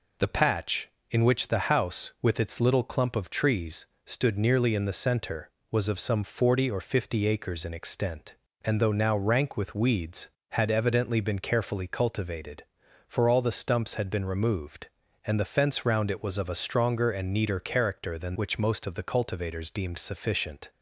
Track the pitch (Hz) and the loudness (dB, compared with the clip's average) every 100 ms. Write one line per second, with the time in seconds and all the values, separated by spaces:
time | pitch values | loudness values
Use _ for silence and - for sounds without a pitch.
0 | _ _ 98 - 151 90 - - - _ | _ _ -4 2 2 2 -4 -6 -6 _
1 | _ 117 117 123 - 104 - 147 92 - | _ 2 4 2 0 -2 2 2 2 -2
2 | - _ 120 - 110 - 120 131 117 - | -6 _ 0 0 -2 2 2 2 0 -2
3 | 123 110 92 - 147 104 82 - - _ | 0 -2 -4 0 0 0 -2 -6 -6 _
4 | - - 120 101 110 127 120 104 101 - | -6 0 0 2 2 4 2 2 0 0
5 | 127 120 - 80 - _ _ 110 101 101 | 0 0 -2 -8 -10 _ _ 0 2 0
6 | - 110 101 - 123 127 135 98 - 127 | 2 0 -2 2 4 4 2 -2 0 -2
7 | - 110 104 107 - 85 85 85 - - | 0 0 2 0 -2 -4 -4 -4 -4 -2
8 | 98 78 - - _ _ - 110 110 104 | -2 -4 -14 -20 _ _ -2 2 2 2
9 | 110 107 101 120 143 - 95 104 120 107 | 2 2 2 2 2 -4 -4 0 2 2
10 | 80 - - _ _ - 107 107 117 120 | -2 -6 -8 _ _ -2 2 2 2 2
11 | 123 113 107 98 - 117 - 101 92 - | 2 0 0 -2 0 0 0 -4 -4 -2
12 | 120 - 87 82 73 73 - _ _ - | -2 0 -6 -6 -8 -14 -18 _ _ -20
13 | _ - 120 127 120 - - 120 110 - | _ 2 4 4 2 0 0 0 0 -2
14 | 98 104 95 95 113 95 73 - - _ | -2 -2 0 0 2 0 -4 -14 -18 _
15 | _ _ - 107 98 - 143 - 120 110 | _ _ -2 0 2 2 2 0 2 2
16 | 104 95 104 95 90 87 - 120 120 117 | 0 -2 -2 -2 -2 -2 0 0 0 2
17 | 120 98 92 104 107 95 - 127 110 - | 0 0 -2 0 0 -2 -2 0 0 -2
18 | 90 80 90 92 104 - 107 107 - 87 | -6 -6 -4 -4 -4 0 0 0 -4 -6
19 | - 123 120 87 85 82 82 - 92 87 | -2 -2 -2 -4 -6 -6 -6 -4 -4 -4
20 | - 98 - 95 - 71 - _ | -4 -4 -2 -2 -4 -8 -18 _